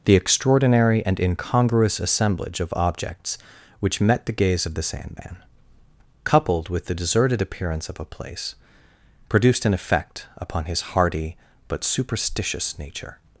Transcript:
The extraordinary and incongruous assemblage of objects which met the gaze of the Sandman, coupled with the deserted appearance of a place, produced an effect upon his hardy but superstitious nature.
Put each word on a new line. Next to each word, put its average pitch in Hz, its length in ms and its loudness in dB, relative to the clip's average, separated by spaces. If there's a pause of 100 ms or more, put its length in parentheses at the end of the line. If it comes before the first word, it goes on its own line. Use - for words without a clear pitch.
The 101 100 8
extraordinary 120 880 4
and 95 140 0
incongruous 113 800 2
assemblage 98 600 -2
of 85 140 -4
objects - 640 -4 (420)
which - 220 -2
met 110 240 2
the 123 60 -4
gaze 92 340 0
of 80 80 -6
the 80 100 -4
Sandman, 78 540 -10 (880)
coupled 87 460 2
with 87 160 -4
the 90 100 -4
deserted 113 460 0
appearance 85 480 -4
of - 100 -12
a 76 60 -8
place, - 500 -12 (720)
produced 117 360 4
an 104 80 4
effect - 540 -2 (100)
upon - 280 -6
his 85 160 -4
hardy 82 560 0 (300)
but - 160 -6
superstitious - 920 -4
nature. - 440 -14 (180)